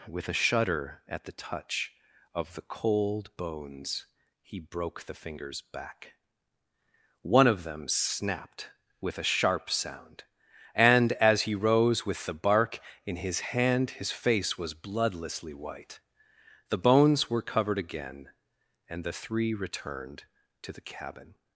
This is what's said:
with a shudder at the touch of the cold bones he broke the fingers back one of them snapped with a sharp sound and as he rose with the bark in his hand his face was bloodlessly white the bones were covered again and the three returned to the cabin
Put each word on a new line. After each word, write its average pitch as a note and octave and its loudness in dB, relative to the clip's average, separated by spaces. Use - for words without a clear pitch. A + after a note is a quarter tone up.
with E2+ -6
a F2 -4
shudder E2 0
at - -8
the - -12
touch - -8
of E2+ -6
the - -10
cold G#2 -2
bones D2 -8
he - -12
broke E2+ -6
the - -12
fingers C#2+ -10
back - -14
one B2 6
of G2 2
them D2+ -8
snapped - -4
with F#2 -4
a F#2+ -6
sharp - 0
sound - -8
and A#2+ 6
as A2 6
he A2 -2
rose A2+ 4
with F#2+ -4
the F2 -4
bark G#2 2
in F#2 -4
his F2+ -4
hand B2+ 0
his - -8
face - 0
was D#2+ -6
bloodlessly F2 -4
white - -12
the G#2 -2
bones C#3 6
were A#2 0
covered G#2 0
again C#2+ -8
and E2+ -6
the E2+ -4
three A2+ -2
returned C#2+ -8
to - -10
the - -14
cabin - -12